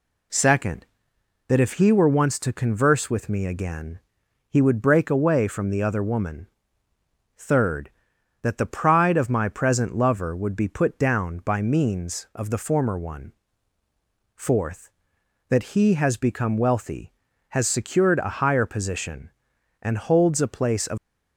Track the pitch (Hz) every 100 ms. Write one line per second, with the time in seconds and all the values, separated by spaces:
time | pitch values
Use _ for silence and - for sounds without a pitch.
0 | _ _ _ - 139 139 101 80 _ _
1 | _ _ _ _ _ 131 123 - 196 214
2 | 156 143 143 - 135 - 123 104 143 147
3 | - 113 - 101 92 90 92 80 78 85
4 | _ _ _ _ _ 147 135 117 135 156
5 | 151 139 165 151 104 - 98 101 104 107
6 | 101 117 90 76 92 _ _ _ _ _
7 | _ _ _ _ - 139 98 73 71 _
8 | _ _ _ _ 117 - 110 - 156 165
9 | 175 165 120 120 107 - 131 123 113 87
10 | 123 110 87 85 101 98 104 - 170 -
11 | 135 117 87 87 - 104 107 151 131 95
12 | 85 - - - 107 113 - 156 127 92
13 | 82 76 69 _ _ _ _ _ _ _
14 | _ _ _ _ - 120 80 92 - _
15 | _ _ _ _ _ 127 - 202 208 165
16 | 143 120 123 - 117 110 123 120 - 65
17 | 55 _ _ _ _ 131 117 - - 180
18 | 185 165 104 - 139 139 110 110 95 87
19 | - 71 69 _ _ _ _ _ 113 110
20 | - 165 175 147 139 - 123 110 - 110
21 | _ _ _